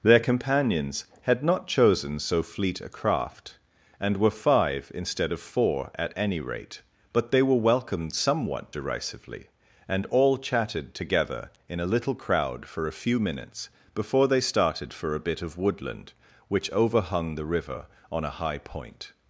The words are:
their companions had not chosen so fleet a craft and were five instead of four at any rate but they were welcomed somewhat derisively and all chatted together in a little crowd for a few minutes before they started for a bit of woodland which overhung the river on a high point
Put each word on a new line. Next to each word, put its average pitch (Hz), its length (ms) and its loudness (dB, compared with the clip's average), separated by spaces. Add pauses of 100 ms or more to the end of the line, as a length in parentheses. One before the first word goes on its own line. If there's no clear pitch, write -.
their 117 160 10
companions 120 840 0 (180)
had 123 200 2
not 175 240 0
chosen 85 540 2
so 85 220 0
fleet 95 380 -4
a - 80 -12
craft - 720 -4 (420)
and 101 180 0
were 107 120 4
five 85 640 0
instead 87 380 -4
of 82 80 -6
four 78 560 -2
at 85 200 -4
any 95 240 0
rate 60 420 -10 (300)
but 117 200 0
they 131 100 4
were 135 140 4
welcomed 110 580 0
somewhat 123 580 -2
derisively 60 760 -8 (400)
and 98 200 -2
all 135 300 4
chatted 107 560 -2
together 73 560 0 (200)
in 87 100 -4
a 87 60 0
little 117 300 0
crowd 69 500 0
for 80 220 -6
a 76 40 -4
few 120 280 -2
minutes 71 500 -6 (240)
before 135 340 2
they 131 140 2
started 80 520 0
for 78 220 -4
a 76 40 -4
bit 80 220 -4
of 82 160 -8
woodland 69 540 -4 (360)
which 98 240 -2
overhung 92 640 2
the 76 100 -6
river 78 400 -4 (260)
on 82 120 -2
a 71 60 -4
high 78 280 -4
point - 560 -14 (160)